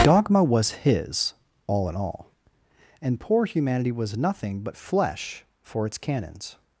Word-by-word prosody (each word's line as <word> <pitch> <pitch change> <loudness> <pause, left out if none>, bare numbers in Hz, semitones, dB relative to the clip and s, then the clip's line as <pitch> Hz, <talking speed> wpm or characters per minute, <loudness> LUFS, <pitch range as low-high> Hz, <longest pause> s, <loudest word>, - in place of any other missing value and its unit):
Dogma 200 -1 +7
was 115 -8 +4
his - - +1 0.3
all 100 -1 +1
in 85 - -6
all, 95 -3 -6 0.7
and 125 -3 -1
poor 225 +1 +3
humanity 125 -9 0
was 110 -3 -4
nothing 110 - -2
but - - -8
flesh - - -2 0.2
for 110 -1 -4
its 105 0 -5
canons. 130 - -6
120 Hz, 140 wpm, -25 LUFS, 105-160 Hz, 0.7 s, Dogma